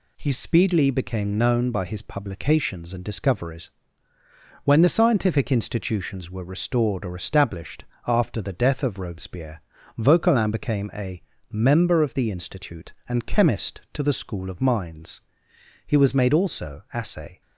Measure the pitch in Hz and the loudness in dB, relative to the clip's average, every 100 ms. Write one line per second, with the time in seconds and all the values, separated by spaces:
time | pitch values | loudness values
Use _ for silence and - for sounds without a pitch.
0 | _ _ 143 135 - 165 185 175 139 127 | _ _ 0 0 4 4 4 2 2 0
1 | - 110 101 104 120 120 123 113 90 104 | -2 -4 -2 2 2 2 0 -2 -4 -6
2 | - - 101 95 - 156 - 90 85 92 | -6 -8 -8 -4 0 0 0 -8 -8 -8
3 | 92 - 139 113 85 82 - _ _ _ | -4 0 0 0 -6 -10 -12 _ _ _
4 | _ _ _ _ - - - 147 170 - | _ _ _ _ -20 -6 2 6 6 6
5 | 233 220 190 151 123 123 - 110 - 107 | 4 4 2 0 0 0 0 -2 -2 -4
6 | - 95 87 92 90 92 - 123 110 95 | -4 -10 -8 -10 -6 -2 0 2 0 -2
7 | 90 90 - 151 135 87 82 - - _ | -6 -4 0 2 2 -2 -10 -14 -16 _
8 | - 120 117 117 98 87 123 135 127 95 | 0 0 0 -4 -6 0 0 2 -4 -4
9 | 90 82 - 87 78 76 _ _ - - | -8 -4 -6 -4 -10 -14 _ _ -16 0
10 | 113 170 180 131 107 107 - 104 101 90 | 4 4 4 2 2 -2 -2 -4 -4 -6
11 | 95 92 _ _ _ 107 120 156 175 170 | -8 -10 _ _ _ 0 4 4 4 2
12 | 151 - 113 92 - 95 - 85 - - | 2 0 -2 -2 -6 -6 -12 -12 -14 -20
13 | - 120 - - 175 104 - - _ - | -4 -4 4 4 4 2 -4 -6 _ -4
14 | 139 139 - 101 95 90 131 113 87 80 | 0 0 -2 -6 -6 -2 0 0 -4 -10
15 | 78 - _ _ _ _ _ _ - 147 | -12 -12 _ _ _ _ _ _ -2 2
16 | 139 135 123 156 196 - 76 71 - 120 | 4 4 2 2 0 -2 -4 -10 -8 -4
17 | 110 - 76 - _ | -2 -2 -6 -16 _